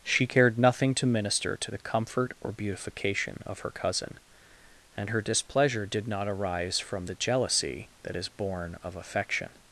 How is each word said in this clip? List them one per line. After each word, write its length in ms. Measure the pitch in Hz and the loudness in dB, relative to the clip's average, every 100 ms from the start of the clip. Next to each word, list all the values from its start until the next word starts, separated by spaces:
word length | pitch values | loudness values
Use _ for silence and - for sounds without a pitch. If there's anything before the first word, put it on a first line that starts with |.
She 240 | - - 127 | 0 0 4
cared 320 | 131 123 113 | 8 6 8
nothing 340 | 127 123 135 | 6 6 2
to 100 | 127 | 4
minister 520 | 127 117 104 - - - | 2 2 2 0 -2 -4
to 140 | - | -6
the 60 | - | -8
comfort 560 | - 113 113 - 127 - | -2 -2 0 0 -2 -2
or 100 | - | -8
beautification 880 | 101 104 92 - - 101 101 - - | -4 -6 -4 -8 -4 -2 -2 -4 -8
of 140 | - 101 | -10 -8
her 140 | - | -8
cousin, 420 | - 90 92 - - - - - - - - - - | -2 -2 -2 -6 -12 -20 -20 -20 -20 -20 -20 -14 -8
and 120 | 101 | -2
her 120 | 110 | -2
displeasure 640 | 104 110 - 139 143 117 101 | 0 -2 2 4 4 2 -2
did 220 | 110 113 | -2 -2
not 200 | 98 101 | -2 -2
arise 520 | 98 98 87 90 - | -2 0 0 0 -2
from 260 | - 98 | -2 -6
the 100 | 90 | -6
jealousy 760 | 92 - 127 113 - 73 64 113 - | -2 2 2 2 0 0 -6 -10 -12
that 120 | - 98 | -8 -6
is 120 | 85 | -8
born 480 | - 98 92 85 85 | -4 -4 -4 -6 -8
of 120 | 87 92 | -10 -10
affection. 520 | - 104 101 - 92 - - | -4 -2 0 -4 -6 -16 -20